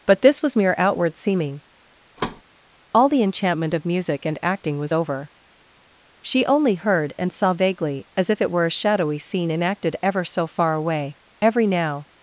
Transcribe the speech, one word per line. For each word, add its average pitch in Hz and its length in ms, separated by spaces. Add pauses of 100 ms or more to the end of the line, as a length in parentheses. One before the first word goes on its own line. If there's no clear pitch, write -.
But 196 160
this 285 200
was 285 140
mere 190 220
outward 175 380
seeming. 156 460 (1300)
All 254 160
the 277 140
enchantment 170 500
of 160 120
music 175 400
and 156 160
acting 170 380
was 147 140
over. 151 400 (920)
She - 240
only 277 300
heard 170 420
and 180 140
saw 185 220
vaguely, 170 600
as 185 140
if 214 100
it 180 120
were 170 140
a 165 40
shadowy 175 480
scene 170 320
enacted 170 520
ever 190 220
so 165 220
far 160 280
away. 156 440 (240)
Every 220 260
now 156 400 (140)